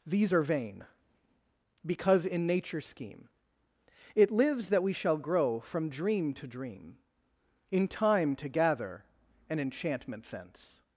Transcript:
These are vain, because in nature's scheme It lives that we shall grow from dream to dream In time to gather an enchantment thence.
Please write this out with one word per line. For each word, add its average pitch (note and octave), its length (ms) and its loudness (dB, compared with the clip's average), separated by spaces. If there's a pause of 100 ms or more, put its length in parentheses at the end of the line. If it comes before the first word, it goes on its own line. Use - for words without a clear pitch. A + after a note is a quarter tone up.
These G3 280 2
are E3+ 80 6
vain, B2 440 -4 (1000)
because F3+ 400 2
in E3+ 220 -2
nature's F3 380 -2
scheme - 460 -16 (840)
It G#3 160 8
lives A#3+ 380 2
that F#3 140 4
we G3 100 0
shall E3 240 0
grow C#3+ 440 0
from D#3+ 280 -4
dream D#3+ 440 -2
to C3+ 140 -12
dream A#2+ 500 -12 (760)
In F#3+ 160 2
time F#3+ 480 2
to D3 120 -10
gather A#2+ 560 0 (460)
an D#3 100 -4
enchantment B2+ 680 -6
thence. - 560 -16 (140)